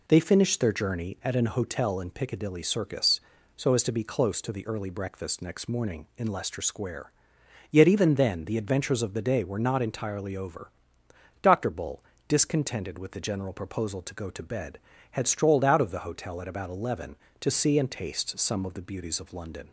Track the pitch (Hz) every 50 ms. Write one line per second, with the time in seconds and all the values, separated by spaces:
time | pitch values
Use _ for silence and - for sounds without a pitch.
0 | _ - 156 165 - - 202 196 190 - - - 131 113 101 - 104 98 92 85
1 | 85 92 - _ - 131 123 127 120 110 - 127 117 - - - 127 107 95 95
2 | 90 90 - - 139 127 - 95 107 101 92 87 82 - - 117 101 - - -
3 | - - - - _ _ _ _ _ _ _ - - 143 127 120 - - 117 113
4 | 107 - - - 131 104 92 - - - 101 98 - 110 110 107 98 95 90 101
5 | 95 90 - - 82 80 - - 92 90 - - - - 117 120 117 104 82 78
6 | 76 _ _ - 117 110 101 92 87 - - - - - - - 104 90 82 71
7 | - - _ _ _ _ _ _ _ _ - - - _ - 151 151 170 202 202
8 | 190 160 147 127 135 113 90 82 80 90 110 113 104 98 135 139 - - 135 113
9 | 120 101 98 113 101 127 135 123 95 87 98 104 117 127 131 131 120 110 - -
10 | 117 107 104 101 98 98 98 95 95 92 82 - - - _ _ _ _ _ _
11 | _ _ - - - - _ _ - 196 180 - - 110 80 87 85 71 69 -
12 | _ _ _ _ _ _ 147 147 - - - 160 139 - - 110 92 95 82 87
13 | 95 95 - 156 - - 101 98 98 95 92 - 101 - - - 113 101 101 92
14 | 85 - 98 - 107 92 - - 80 - 120 104 82 73 - - _ _ - -
15 | - _ - 139 123 - - - - 151 151 135 135 135 147 160 127 90 90 87
16 | - 85 85 - - 101 87 87 92 95 87 98 95 87 90 95 110 123 120 87
17 | 73 64 73 _ _ _ _ _ - 147 - - - 156 147 147 135 123 - -
18 | 95 76 73 - - - - - - - 113 95 95 92 87 98 87 - 98 92
19 | 87 85 82 - 92 - - 90 82 82 80 76 - 76